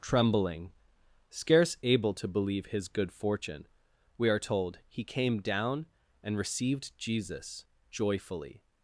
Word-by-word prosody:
Trembling, 100 - +3 0.6
scarce 170 +1 +5
able 120 -5 +4
to 95 - -5
believe 100 0 -1
his 100 -4 -3
good 100 -3 -2
fortune, 105 0 -4 0.5
we 115 -1 +4
are 105 0 +3
told 95 -4 -2
he 120 - -7
came 120 -2 0
down 120 - -1 0.4
and 105 0 -2
received 130 +6 -1
Jesus 115 -4 -5 0.2
joyfully. 105 -5 -3
105 Hz, 120 wpm, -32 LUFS, 100-125 Hz, 0.6 s, scarce